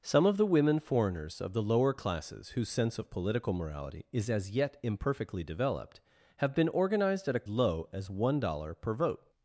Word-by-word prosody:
Some 145 - +5
of 200 0 +5
the 215 0 +5
women 150 -4 +5
foreigners 100 - -1
of 95 - -5
the 115 - +1
lower 115 +5 +4
classes 135 - -6
whose 115 -5 -3
sense 115 -2 0
of 110 - -8
political 105 +3 -1
morality 75 -5 -7
is 120 -1 -1
as 100 -3 -1
yet 140 +6 0
imperfectly 110 -4 -3
developed 80 0 -3 0.4
have 140 -1 0
been 165 0 +5
organized 195 +2 +2
at 135 - +1
a 120 - -2
low 105 -7 0
as 95 0 -8
one 120 +9 +1
dollar 75 - -3
per 110 +4 -4
vote. - - -2
115 Hz, 190 wpm, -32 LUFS, 95-145 Hz, 0.4 s, Some